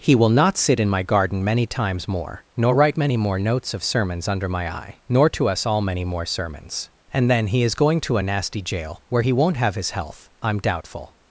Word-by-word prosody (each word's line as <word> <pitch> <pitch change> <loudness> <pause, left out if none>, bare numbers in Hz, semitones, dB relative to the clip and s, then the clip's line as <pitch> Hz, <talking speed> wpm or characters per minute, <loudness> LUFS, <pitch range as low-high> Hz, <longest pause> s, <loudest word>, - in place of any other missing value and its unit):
"He 145 - +7
will 115 -2 +5
not 185 +12 +5
sit 135 -6 +4
in 105 -2 +2
my 95 -1 0
garden 95 0 +1
many 115 +3 +1
times 95 -3 -3
more, 90 -6 -6
nor 120 +1 +3
write 145 +3 +4
many 145 -5 +1
more 100 -3 0
notes 115 +6 -1
of - - -9
sermons 90 -7 -1
under 95 -2 -2
my 90 -1 -3
eye, 80 - -10
nor 135 +5 +5
to - - -1
us - - 0
all 110 -2 +1
many 90 -3 -3
more 90 -1 -5
sermons; 85 -5 -6 0.2
and 125 -2 +2
then 115 -3 +3
he 120 +5 +1
is 115 -3 +1
going 155 +2 +3
to 125 -4 0
a 100 - 0
nasty 100 +1 -3
jail, 85 -2 -7
where 120 -1 +1
he 130 +2 +1
won't 150 +6 +2
have 120 -1 +1
his 95 -5 -3
health, - - -9
I'm 110 -2 -2
doubtful. - - -5
105 Hz, 235 wpm, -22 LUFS, 95-125 Hz, 0.2 s, He